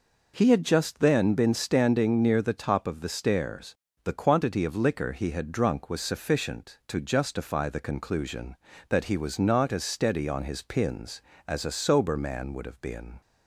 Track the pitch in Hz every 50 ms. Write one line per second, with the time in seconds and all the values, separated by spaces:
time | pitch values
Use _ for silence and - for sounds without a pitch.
0 | _ _ _ _ _ _ _ - 202 254 247 190 160 - 165 160 156 - - _
1 | 151 147 147 117 95 104 104 - 117 113 113 - - - - 131 123 120 120 120
2 | 110 110 117 117 117 117 113 113 107 117 110 - - - 101 98 _ - 78 78
3 | 78 85 - - - 120 104 90 73 58 52 - - - - _ _ _ _ _
4 | _ - - - - 147 147 165 151 123 98 104 85 80 76 104 113 147 147 -
5 | 67 62 - - 107 85 73 85 80 76 82 113 120 107 76 69 - - 87 82
6 | - - 95 - - - 156 139 - - 62 57 - - - _ _ - - 90
7 | 71 - 123 131 147 - - 95 78 - - 76 73 73 69 76 - - 76 67
8 | - - 98 78 71 67 - 60 60 64 64 _ _ - - - - _ - 90
9 | - - 104 82 76 73 - - 98 104 113 123 139 135 110 87 - - - -
10 | 127 113 95 80 73 76 69 67 65 69 69 - - _ - 131 107 73 60 53
11 | 55 58 - - _ _ - - _ - 78 76 - 78 71 - - - 147 147
12 | 110 85 78 73 71 67 65 62 65 67 69 65 60 64 65 _ - 67 58 57
13 | 58 58 62 - _ _ _ _ _